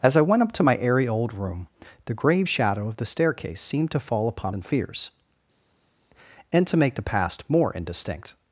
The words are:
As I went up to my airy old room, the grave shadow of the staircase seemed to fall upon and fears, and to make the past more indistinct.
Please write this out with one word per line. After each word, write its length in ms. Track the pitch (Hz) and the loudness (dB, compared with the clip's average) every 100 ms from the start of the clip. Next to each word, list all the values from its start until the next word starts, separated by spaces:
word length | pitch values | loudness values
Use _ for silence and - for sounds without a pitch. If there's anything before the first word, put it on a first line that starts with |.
As 140 | 131 151 | 6 4
I 40 | |
went 200 | 156 226 | 4 4
up 100 | 226 | 2
to 100 | - | 2
my 140 | 147 123 | 2 4
airy 300 | 123 127 123 | 2 2 0
old 260 | 113 117 | -2 -2
room, 340 | 101 95 87 87 _ - - | -4 -6 -6 -12 _ -20 -16
the 100 | - | -8
grave 340 | 110 143 180 185 | 0 2 2 0
shadow 400 | - 110 101 107 | 0 0 0 -6
of 100 | 113 | -6
the 80 | |
staircase 560 | 113 - 165 - - 87 | -6 0 0 0 -8 -6
seemed 300 | - 139 160 | -4 -2 0
to 80 | 143 | -2
fall 300 | - 110 113 | -2 -2 -2
upon 260 | - 98 | -4 -6
and 100 | 98 | -6
fears, 460 | - 139 - - - _ _ _ _ _ _ _ _ _ _ _ - - _ | -2 -2 -2 -6 -10 _ _ _ _ _ _ _ _ _ _ _ -20 -20 _
and 160 | 170 180 | 2 4
to 100 | 170 | 4
make 180 | 139 | 2
the 60 | - | 0
past 420 | - 101 87 - - | -2 0 0 -4 0
more 240 | 160 131 | 2 2
indistinct. 640 | 92 85 87 - 78 - _ _ | -2 -4 -4 -4 -8 -12 _ _